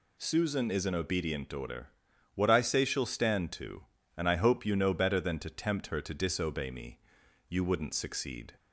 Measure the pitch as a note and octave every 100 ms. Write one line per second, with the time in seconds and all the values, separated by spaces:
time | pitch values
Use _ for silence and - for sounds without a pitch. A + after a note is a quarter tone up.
0 | _ _ - D#3 E3 C#3 A#2+ F#2+ F#2+ F2
1 | D#2+ F#2 E2 D2+ C2+ C#2+ B1 B1 B1 _
2 | _ _ _ - G#2 A2+ A#2+ C#3 C3+ -
3 | B2 - A2+ G#2 E2 - A1+ G1+ - _
4 | _ - F2 E2+ A2+ B2 G#2+ G2 G2 F2+
5 | F#2+ F#2+ F2 D#2+ D#2+ - G#2+ G2+ - D#2
6 | - D2 F#2 - D#2+ D2 C2 B1+ A#1+ -
7 | _ _ _ _ _ F2 F2+ F2 D2+ -
8 | D#2 - C#2 A#1 A1+ - _